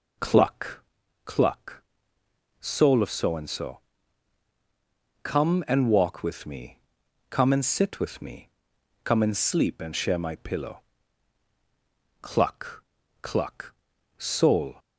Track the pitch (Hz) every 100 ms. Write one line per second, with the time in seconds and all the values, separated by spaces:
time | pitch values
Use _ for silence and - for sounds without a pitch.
0 | _ _ - 180 - _ - - _ _
1 | _ _ - - 101 - - - _ _
2 | _ _ _ _ _ _ - - 147 127
3 | 104 - 92 82 76 - 71 64 _ _
4 | _ _ _ _ _ _ _ _ _ _
5 | _ _ - 143 156 180 - 135 123 104
6 | 87 - 85 - 80 67 62 - _ _
7 | _ _ _ - 131 139 131 - 196 -
8 | 85 - - 58 - _ _ _ _ _
9 | - 113 107 107 - 170 104 - 82 -
10 | - 87 82 80 - 85 65 - _ _
11 | _ _ _ _ _ _ _ _ _ _
12 | _ _ - - 85 _ - - _ _
13 | _ _ - 110 76 _ - _ _ _
14 | _ _ - - 160 95 69 - _